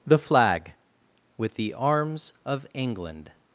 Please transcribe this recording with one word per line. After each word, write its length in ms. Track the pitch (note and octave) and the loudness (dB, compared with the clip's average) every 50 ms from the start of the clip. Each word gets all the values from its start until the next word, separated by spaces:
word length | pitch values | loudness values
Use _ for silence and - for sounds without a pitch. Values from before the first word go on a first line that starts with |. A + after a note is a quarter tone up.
| _ | _
The 140 | C3 D3+ | 4 4
Flag 560 | D3+ - - D3+ C3 A#2 G#2 F2+ E2 - - - _ _ _ _ _ _ _ _ _ _ _ _ | 4 4 4 4 6 6 6 2 0 -4 -12 -20 _ _ _ _ _ _ _ _ _ _ _ _
with 200 | - A2+ A2 - | -6 -6 -4 -4
the 180 | - A2 G#2 | -4 -6 -6
Arms 580 | - - B2+ C#3+ D3+ D3+ D3+ D#3 D#3 D#3 - - _ _ _ | -4 -2 0 2 2 2 0 -4 -6 -8 -12 -14 _ _ _
of 200 | C3 C#3+ C#3 C#3+ - - | -6 -6 -6 -6 -10 -8
England. 580 | C#3 C3 B2 A2+ F#2 F2 E2 D#2+ D#2 D#2 - - _ _ _ | -6 -4 -4 -4 -6 -8 -10 -10 -12 -16 -18 -20 _ _ _